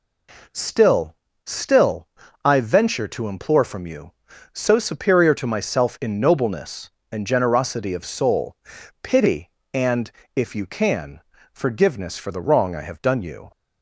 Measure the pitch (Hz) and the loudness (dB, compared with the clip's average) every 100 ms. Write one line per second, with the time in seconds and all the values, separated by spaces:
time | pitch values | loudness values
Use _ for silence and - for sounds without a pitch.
0 | _ _ _ - - - - - 208 104 | _ _ _ -20 -16 -12 -6 4 6 6
1 | 80 _ _ _ - - - 269 131 85 | 0 _ _ _ -14 -12 2 4 4 0
2 | _ _ - _ 143 139 113 175 233 - | _ _ -20 _ 2 2 4 2 2 -4
3 | 104 - 107 95 - 151 123 98 87 76 | -8 -6 -8 -8 2 2 2 -4 -10 -10
4 | 82 _ _ - - - - 226 - 160 | -14 _ _ -20 -18 -6 2 2 2 -4
5 | - 180 170 143 123 110 - 131 123 - | 2 4 4 2 -2 -4 -2 0 0 -2
6 | 117 104 135 165 117 85 - - - _ | -6 0 2 2 0 -4 -10 -16 -18 _
7 | _ 110 101 127 123 120 131 120 101 87 | _ -8 -2 0 2 0 0 -6 -6 -6
8 | - - 135 92 58 _ - - - _ | -8 -2 0 0 -4 _ -20 -20 -20 _
9 | - 262 202 78 - _ _ 135 127 120 | 0 2 2 -2 -8 _ _ -4 -2 -2
10 | 110 _ _ - 120 107 98 - 214 110 | -4 _ _ -4 -4 -6 -8 -2 0 0
11 | 73 71 _ _ _ - 131 110 190 117 | -8 -18 _ _ _ -6 -6 2 0 2
12 | 85 - - 90 90 143 92 82 76 - | -10 -8 -8 -6 2 2 2 -4 -10 -2
13 | 127 131 85 60 101 _ _ _ | -2 -2 -4 -12 -18 _ _ _